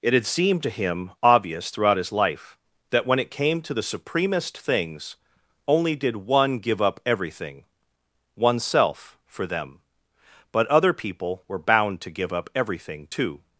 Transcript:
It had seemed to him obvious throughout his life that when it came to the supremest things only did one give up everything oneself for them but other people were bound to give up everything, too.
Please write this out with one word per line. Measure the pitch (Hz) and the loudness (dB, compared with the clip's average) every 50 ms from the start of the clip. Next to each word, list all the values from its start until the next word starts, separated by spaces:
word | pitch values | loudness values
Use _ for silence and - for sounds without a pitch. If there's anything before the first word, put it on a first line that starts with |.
It | - 117 123 | 2 4 2
had | 127 107 | 2 2
seemed | - - 165 180 196 190 170 - | 0 -2 0 2 2 2 0 -2
to | 123 | -4
him | - - 101 90 85 90 92 90 - _ | -4 -2 -2 -2 -2 -4 -6 -10 -8 _
obvious | - 120 120 120 98 87 80 85 - - | 6 6 6 6 4 0 -10 -8 -10 -10
throughout | - 107 107 104 101 | -4 0 2 2 2
his | 92 90 - | 2 -2 -4
life | 104 104 101 90 73 - - - - _ _ _ _ _ _ _ | 0 0 0 0 0 -6 -16 -20 -20 _ _ _ _ _ _ _
that | - 120 - | 0 0 2
when | 123 127 131 | 2 0 0
it | 123 - | 0 -4
came | - - 143 151 165 165 | -4 -2 -2 -2 -2 -2
to | 156 - | -6 -6
the | 139 113 | -6 -6
supremest | 101 - - 98 _ - - 165 180 196 196 175 165 - - | -4 -6 -8 -10 _ -6 -4 -2 -2 0 -2 -2 -4 -6 -12
things | - - - 131 104 85 80 78 76 - - - _ _ _ _ _ _ _ _ _ _ | -10 -4 -2 -2 -2 -2 -4 -8 -12 -14 -16 -16 _ _ _ _ _ _ _ _ _ _
only | - 147 165 170 165 156 | 0 2 2 2 0 -2
did | 135 139 127 113 | -2 -2 -4 -4
one | 104 95 107 131 135 135 135 131 117 | -4 -4 2 2 4 4 2 0 -2
give | 98 113 110 92 | -2 -2 0 2
up | 104 98 - - _ | 2 0 0 0 _
everything | 123 120 95 92 80 - - 85 76 69 69 _ _ _ _ _ _ _ _ _ _ _ _ _ _ _ | 0 0 0 0 -8 -6 -10 -12 -12 -12 -16 _ _ _ _ _ _ _ _ _ _ _ _ _ _ _
oneself | - 113 120 120 117 - - - 151 113 78 71 - - - _ _ _ | 2 2 2 2 2 -4 0 2 2 2 2 0 -8 -18 -20 _ _ _
for | _ - - 95 | _ -8 -8 -6
them | 85 87 82 73 67 69 _ _ _ _ _ _ _ _ _ _ _ - _ _ _ | -6 -4 -8 -8 -10 -14 _ _ _ _ _ _ _ _ _ _ _ -20 _ _ _
but | - 110 113 - | -2 0 2 4
other | 143 156 170 185 | 4 4 4 4
people | 165 - - 101 90 _ 92 87 92 92 _ | 0 -2 -8 -10 -8 _ -6 -6 -6 -8 _
were | - 101 90 | -10 -10 -4
bound | 80 - 113 110 107 101 95 90 | 2 4 4 4 4 0 -2 -8
to | - 92 | -10 -12
give | 80 95 92 85 | -6 -6 -4 -2
up | 90 87 85 - _ | -2 -6 -6 -4 _
everything, | 135 123 104 92 80 - - 78 76 76 | -4 -2 -2 -4 -8 -8 -12 -14 -14 -12
too. | _ - - 131 90 71 69 _ _ _ | _ -4 -4 -4 -4 -4 -10 _ _ _